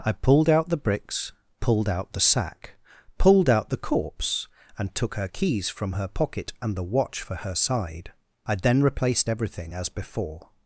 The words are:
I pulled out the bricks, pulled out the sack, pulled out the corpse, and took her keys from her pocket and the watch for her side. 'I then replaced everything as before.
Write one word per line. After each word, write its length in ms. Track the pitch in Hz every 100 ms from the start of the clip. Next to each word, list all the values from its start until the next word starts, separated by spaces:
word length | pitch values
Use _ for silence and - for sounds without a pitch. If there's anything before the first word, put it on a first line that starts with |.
I 80 | 113
pulled 380 | 104 - 143 160
out 200 | 156 160
the 80 | 160
bricks, 540 | 113 101 - - - - _ _
pulled 280 | - 110 104
out 260 | 90 98
the 60 | 101
sack, 560 | - - 90 - - - _ - - -
pulled 320 | 190 196 160
out 200 | 110 -
the 80 | -
corpse, 680 | - 302 78 - - - - _ - -
and 180 | 98
took 200 | - 117
her 120 | - 98
keys 420 | - 190 110 92
from 260 | - 101
her 140 | 92 95
pocket 460 | - 156 - - -
and 140 | 110 95
the 80 |
watch 380 | 90 123 123 -
for 140 | - 92
her 180 | 101
side. 580 | 90 - 127 85 80 - _ _ _ -
'I 100 | 101
then 260 | 120 127
replaced 480 | 139 - 127 120 -
everything 460 | 113 110 - 82
as 160 | 87 90
before. 640 | - - - 85 78 - _